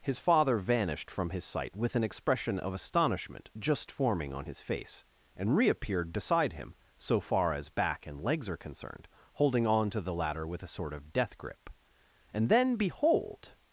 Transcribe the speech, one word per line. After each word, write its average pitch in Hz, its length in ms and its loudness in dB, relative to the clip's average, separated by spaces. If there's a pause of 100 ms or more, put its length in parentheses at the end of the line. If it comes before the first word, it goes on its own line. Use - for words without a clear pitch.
His 131 160 -2
father 151 400 4
vanished 98 540 0
from 90 180 -2
his 87 160 -2
sight - 300 -4
with 113 200 -2
an 117 80 4
expression 113 540 0
of 92 160 -2
astonishment - 840 -2
just 131 340 -2
forming 90 420 0
on 69 140 -6
his 73 160 -8
face - 420 -6 (320)
and 110 220 2
reappeared 95 560 0
beside 139 400 0
him, 71 200 -12 (240)
so 117 220 2
far 92 340 2
as 73 160 -4
back 85 380 -2
and 73 140 -8
legs 120 280 -2
are 82 80 -4
concerned, - 500 -12 (260)
holding 123 340 4
on 110 220 4
to 101 120 -2
the 87 120 -2
ladder 80 340 -2
with 85 160 -6
a 82 40 -8
sort 78 260 -4
of 73 180 -10
death - 260 -2
grip. - 320 -12 (640)
And 110 140 2
then 247 280 4
behold! 202 800 0 (180)